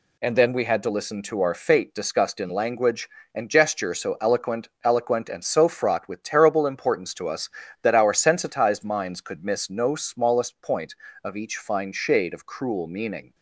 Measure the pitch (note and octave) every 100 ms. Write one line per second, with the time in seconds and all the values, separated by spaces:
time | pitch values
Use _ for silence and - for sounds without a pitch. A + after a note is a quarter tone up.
0 | _ _ A#2+ A#2 A#2+ B2+ A2+ A2 A2+ G#2
1 | - G#2 G2+ G#2+ F2+ E2+ - D3+ F#2 -
2 | - - F#2+ - F#2 F#2 A2+ A#2+ B2 A2+
3 | - - - - A2+ D#3 D#3 - F#2+ F2
4 | G2+ F2+ A2 A#2+ - A#2 - _ A#2+ A#2+
5 | - A#2 G#2+ F#2 - D#3 E3 - G#2+ E2+
6 | - F2+ - D3+ D#3 D#3 C#3+ C3 C3 F#2
7 | F#2 - E2+ D#2+ - - - - A#2+ A2+
8 | G#2+ G2 D#3 F3 D#3 C#3 A2 G#2 G#2 G#2
9 | F#2 F2+ - E2 G2 G2 - G2 B2 D3+
10 | - - A#2+ A#2+ A#2+ _ - A2 D#2+ -
11 | - - G2+ G2 A2 - - G2+ G2 -
12 | - B2 E2+ D#2+ - - C3 G2+ E2 F#2
13 | A2 F2 C2+ _